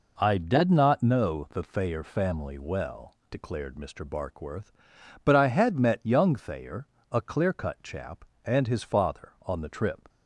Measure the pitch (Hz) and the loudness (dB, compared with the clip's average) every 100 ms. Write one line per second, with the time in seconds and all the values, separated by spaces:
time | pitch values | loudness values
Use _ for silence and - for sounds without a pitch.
0 | _ - 104 101 82 127 180 165 139 143 | _ -2 0 0 2 2 4 6 6 4
1 | 120 127 98 78 73 95 80 104 92 78 | 4 4 2 -2 -6 -8 -6 -4 -2 -4
2 | 76 - 95 82 69 69 71 95 76 58 | -6 -2 -2 -2 -6 -10 -4 -4 -4 -8
3 | - _ _ - - 80 69 69 71 - | -18 _ _ -16 -8 -8 -8 -10 -14 -12
4 | 73 76 71 - 73 80 - _ _ - | -8 -6 -8 -10 -10 -10 -12 _ _ -20
5 | - - - 143 139 127 240 160 120 107 | -20 -2 4 4 4 2 2 4 2 2
6 | 110 127 185 143 - 69 64 92 - _ | 2 4 4 0 -4 -10 -10 -12 -12 _
7 | _ 120 - 147 175 - 87 - - 71 | _ -4 -2 0 0 0 -6 -6 -12 -12
8 | 64 87 - _ - 131 117 117 - 107 | -12 -16 -20 _ -2 0 0 -4 0 0
9 | 87 - - _ - 90 78 - 104 - | 0 -4 -16 _ -6 -6 -6 -2 -4 -4
10 | - _ | -16 _